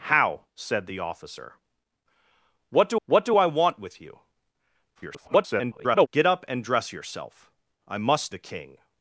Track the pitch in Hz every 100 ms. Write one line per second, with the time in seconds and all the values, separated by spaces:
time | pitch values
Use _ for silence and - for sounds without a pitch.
0 | - 151 110 76 _ - - 110 92 95
1 | 85 82 - - 60 _ _ _ _ _
2 | _ _ _ _ _ _ _ 135 196 226
3 | - 175 214 208 175 147 170 - 98 -
4 | 78 - _ _ _ _ _ _ _ _
5 | 87 - - 202 - 110 120 - 123 117
6 | 156 143 170 180 - 127 113 123 - 80
7 | - - 62 _ _ _ _ _ _ 101
8 | 113 147 - 95 - 92 67 67 _ _